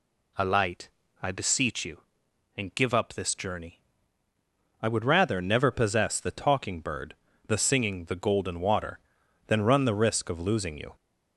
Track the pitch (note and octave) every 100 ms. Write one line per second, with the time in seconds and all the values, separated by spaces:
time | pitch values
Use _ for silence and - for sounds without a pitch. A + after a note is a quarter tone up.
0 | _ _ _ - F#2+ G2+ F#2+ F2 - _
1 | _ _ F#2+ F#2+ - - B2+ - - D2+
2 | _ _ _ _ _ - G2 - B2+ A#2
3 | - - F#2 - F#2+ F2+ E2 _ _ _
4 | _ _ _ _ _ _ _ _ A2+ A2+
5 | A#2 E3+ E3 F#2+ F2+ A#2 C3+ - A2 A2
6 | G2 - F2+ - - C#3 - F2 E2 C#2+
7 | D2 - _ _ - G#2+ - C3+ G#2+ F#2+
8 | E2 F2+ G#2+ G2+ F2+ E2+ F#2 G#2 - -
9 | _ _ _ _ - G#2+ G#2 C#3 C3 G2+
10 | A2 - - E2+ F2+ A2 F#2 D2 - -
11 | _ _ _